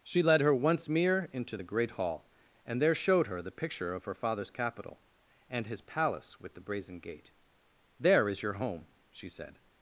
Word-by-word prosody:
She 175 - +2
led 160 -2 +7
her 145 +1 +6
once 150 +4 +2
mere 180 +3 +2
into 120 -4 -6
the 95 - -9
great 115 +5 -1
hall, - - -5 0.4
and 120 +4 -3
there 160 +2 +6
showed 180 0 +4
her 90 -2 -6
the 95 - -10
picture 90 - -5
of 90 0 -8
her 100 - -6
father's 110 -3 -3
capital, 120 -1 -6 0.5
and 120 -3 -3
his 110 -3 -8
palace - - -3
with - - -14
the - - -17
brazen 95 -2 -8
gate. - - -14 0.7
"There - - +6
is 100 - -3
your 105 -2 -2
home," 100 -6 -6 0.2
she - - -13
said. - - -14
115 Hz, 195 wpm, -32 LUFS, 100-155 Hz, 0.7 s, led